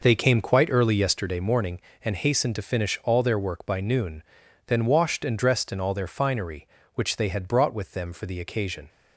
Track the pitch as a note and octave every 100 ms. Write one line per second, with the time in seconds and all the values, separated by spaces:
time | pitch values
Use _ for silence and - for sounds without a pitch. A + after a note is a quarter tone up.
0 | B2+ A2 C3 A#2+ - B2+ D#3+ B2 A#2 G#2
1 | F#2+ - F#2 F2+ F#2+ A#2+ F#2+ F2 - _
2 | A2+ F#2+ D3 C#3+ B2+ G#2+ - A#2 G#2+ -
3 | - A#2+ B2 G#2+ G2 E2+ - F#2+ G2+ C3
4 | F#2 D#2 _ _ _ _ - A#2 A2+ D3+
5 | E3+ - C#3+ A2 B2+ B2+ - F#2+ F#2+ G2
6 | F#2 - C#3 B2 F2 D2+ _ _ _ -
7 | A2 - G#2+ G2 F#2 A#2+ D3 A2 F#2+ F#2
8 | F2 F2 F#2 F2+ E2+ A2+ G2 - C#2+ _
9 | _